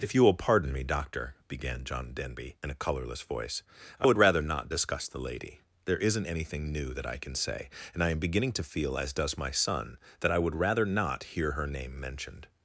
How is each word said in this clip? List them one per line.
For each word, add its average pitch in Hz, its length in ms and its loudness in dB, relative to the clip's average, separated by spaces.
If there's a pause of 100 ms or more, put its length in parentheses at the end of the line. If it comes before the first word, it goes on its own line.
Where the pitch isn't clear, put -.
"If - 140 -4
you 127 80 10
will 104 100 10
pardon 90 400 4
me, 65 80 -2
doctor," 65 540 -4 (120)
began 64 360 -6
John 64 280 -6
Denby 62 520 -8
in 71 80 -6
a 67 100 -10
colorless 62 400 -4
voice, - 400 -6 (380)
"I 139 80 4
would 120 120 8
rather 92 280 8
not 69 260 -2
discuss 69 400 -2
the 65 180 -6
lady. 57 360 -10 (240)
There 90 100 2
isn't 104 300 2
anything 78 440 -4
new 73 220 -4
that 64 140 -6
I 60 100 -6
can 67 180 -10
say, - 360 -4 (240)
and 85 100 2
I 85 60 4
am 80 80 0
beginning 95 360 2
to 95 100 -2
feel 69 340 -2
as 67 160 -4
does 76 240 -2
my 69 140 -4
son - 460 -2 (220)
that 85 120 2
I 87 60 4
would 85 180 2
rather 107 280 2
not 95 480 -2
hear 78 200 0
her 73 140 -4
name 67 320 -6
mentioned." 65 480 -10 (180)